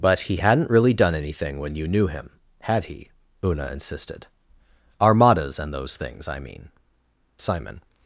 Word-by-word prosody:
'But 95 Hz, -1 st, +4 dB
he 100 Hz, -, -3 dB
hadn't 115 Hz, -, +3 dB
really 115 Hz, +2 st, +6 dB
done 85 Hz, -5 st, +4 dB
anything 75 Hz, -2 st, -6 dB
when 75 Hz, +1 st, -7 dB
you 80 Hz, 0 st, -6 dB
knew 100 Hz, +3 st, +2 dB
him, 75 Hz, -5 st, -11 dB, 0.3 s
had -, -, -1 dB
he?' -, -, -16 dB, 0.4 s
Una 75 Hz, -7 st, -2 dB
insisted. -, -, -9 dB, 0.7 s
'Armadas 110 Hz, -, +5 dB
and 75 Hz, -1 st, -7 dB
those 65 Hz, -2 st, -5 dB
things, -, -, -10 dB
I 70 Hz, -, -7 dB
mean. 70 Hz, -2 st, -17 dB, 0.7 s
Simon -, -, -4 dB
80 Hz, 155 wpm, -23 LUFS, 75-105 Hz, 0.7 s, really